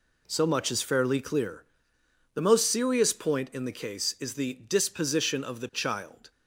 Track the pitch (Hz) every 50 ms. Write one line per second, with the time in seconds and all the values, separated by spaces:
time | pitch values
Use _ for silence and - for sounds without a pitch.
0 | _ _ _ _ _ - - - 156 165 151 131 - - 123 113 - - 139 131
1 | 127 127 135 135 127 - 151 147 117 92 78 - _ _ _ _ _ _ _ _
2 | _ _ _ _ _ _ _ 151 160 196 226 220 - - - 226 247 254 254 247
3 | 220 - - - - 160 147 131 135 131 - 135 127 123 117 - - 110 101 101
4 | - - - _ 143 123 - 143 135 127 127 - 120 - 180 202 - - - -
5 | 160 135 139 160 - - - 135 139 - 123 113 123 123 - - - 135 110 101
6 | 92 - - - - - _ _ _